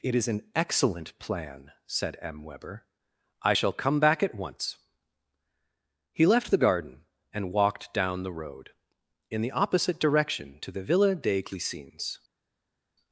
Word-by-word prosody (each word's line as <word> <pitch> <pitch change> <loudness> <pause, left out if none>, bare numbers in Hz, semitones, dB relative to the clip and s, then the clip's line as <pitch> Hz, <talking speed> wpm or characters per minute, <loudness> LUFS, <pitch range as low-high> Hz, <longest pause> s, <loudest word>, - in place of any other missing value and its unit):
"It 130 -1 -1
is 120 -2 +2
an 110 - -4
excellent 105 - +1
plan," 70 -2 -8
said - - -3
M. 80 -2 -9
Weber. 75 -4 -13 0.6
"I - - +5
shall - - +3
come 140 +3 +1
back 155 +4 +5
at 195 - +1
once." 95 - -6 1.4
He 160 - +5
left 235 +6 +4
the - - +5
garden 85 -5 0 0.3
and 100 -4 -4
walked 100 +1 +1
down 95 -3 -1
the 95 - -5
road, 75 -5 -11 0.6
in 110 - -3
the 120 +3 -2
opposite 180 -2 +1
direction 150 - +1
to - - -8
the 95 - -7
Villa 195 - +4
des 100 - 0
Glycines. 75 -7 -6
100 Hz, 145 wpm, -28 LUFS, -, 1.4 s, I